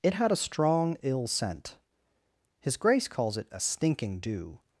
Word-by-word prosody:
It 180 +2 +4
had 225 0 +3
a - - +5
"strong 165 0 +2
ill 130 -3 -1
scent." 95 - -3 0.8
His 135 -2 -1
Grace 240 +4 +4
calls 110 -3 -2
it 110 0 -6
a 95 - -12
"stinking 115 -5 0
dew." 90 -5 -7
130 Hz, 165 wpm, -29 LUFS, 105-165 Hz, 0.8 s, a